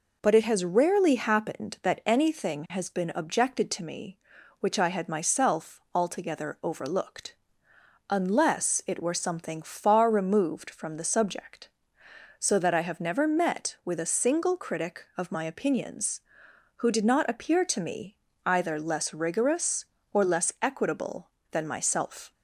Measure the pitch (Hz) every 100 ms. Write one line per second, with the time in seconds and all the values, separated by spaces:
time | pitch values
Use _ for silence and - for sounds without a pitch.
0 | _ _ 208 220 220 208 175 190 311 403
1 | 359 240 - 214 220 - 214 - 185 -
2 | - 240 320 302 190 147 165 190 170 -
3 | 170 - 160 - 254 - 175 - 160 -
4 | - - _ - - _ 196 208 175 185
5 | 170 156 170 - 254 165 - - _ 180
6 | 175 - 175 151 151 - 170 160 156 185
7 | - - - _ _ _ _ _ _ _
8 | - 196 185 220 311 - - - - -
9 | 165 170 190 165 - 160 - - 214 220
10 | 226 214 190 208 165 160 - - 160 156
11 | 165 220 202 - - - - _ _ _
12 | - - - _ - 202 175 165 170 156
13 | 170 214 311 311 330 - - - - 170
14 | 165 - 247 311 359 359 - 170 170 -
15 | - - - 160 160 - 285 247 - -
16 | - - _ - - _ _ _ 233 226
17 | 214 269 - 247 - 339 359 - 160 -
18 | 185 _ _ _ 180 180 175 156 156 151
19 | - 156 165 170 254 339 - - - _
20 | _ 208 190 170 - - 247 269 185 -
21 | - - - _ _ 165 156 - - 175
22 | 147 - - _